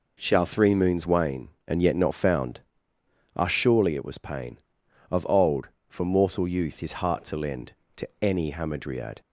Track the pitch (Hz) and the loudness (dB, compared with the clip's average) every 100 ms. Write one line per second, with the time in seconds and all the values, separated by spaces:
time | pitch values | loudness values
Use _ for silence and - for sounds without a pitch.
0 | _ _ - 98 87 - 104 98 92 87 | _ _ 2 2 2 4 4 6 2 2
1 | 82 87 78 65 58 _ - 85 87 78 | 2 2 2 -4 -12 _ -4 2 2 4
2 | 87 - 98 80 62 58 _ _ _ _ | 0 2 0 2 -2 -10 _ _ _ _
3 | _ _ _ - 90 - 127 113 95 71 | _ _ _ -4 -2 2 4 4 2 -2
4 | - - - 69 62 57 _ _ _ _ | -8 -12 -10 -10 -10 -14 _ _ _ _
5 | _ 90 - 98 85 71 - _ _ - | _ -4 2 2 4 0 -6 _ _ -6
6 | 90 95 95 - 90 90 82 - 80 - | 0 2 2 0 -2 -2 -4 -6 -10 -4
7 | 90 82 - 76 73 64 60 _ _ - | -4 -4 -6 -6 -6 -8 -12 _ _ -12
8 | - _ 104 92 78 78 78 73 71 64 | -12 _ -2 0 -2 -4 -6 -6 -8 -8
9 | 55 - _ | -10 -14 _